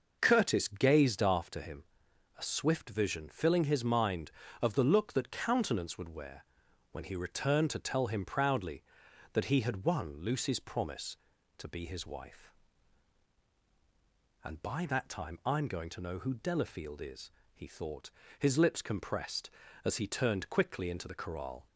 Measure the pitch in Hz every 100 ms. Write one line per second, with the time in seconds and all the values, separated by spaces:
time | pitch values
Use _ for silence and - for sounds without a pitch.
0 | _ _ - 233 - 104 - 104 131 151
1 | 135 104 101 90 - 76 73 71 - _
2 | _ _ _ - - - 147 - - 104
3 | 101 82 80 - 160 175 147 143 117 117
4 | 107 90 78 - - - 117 117 127 208
5 | 208 135 - - - 247 - 104 85 -
6 | 82 80 69 69 _ _ _ _ _ -
7 | 80 92 87 - 139 147 156 - - 135
8 | 120 107 92 - 139 131 90 71 _ -
9 | - - - 113 104 139 113 101 98 165
10 | 82 71 92 127 - 120 - - 87 64
11 | - - _ _ _ - - 87 85 90
12 | - 71 67 - - _ _ _ _ _
13 | _ _ _ _ _ _ _ _ _ _
14 | _ _ _ _ - 78 101 135 175 131
15 | - - 82 82 123 151 135 87 82 -
16 | 90 92 127 123 - 170 117 - 78 73
17 | 71 65 - _ _ _ 71 - 80 71
18 | - _ - - 143 131 165 - - 101
19 | - 98 - - - - - - - -
20 | 104 - 123 101 - - - - 87 87
21 | 80 - - 78 67 62 -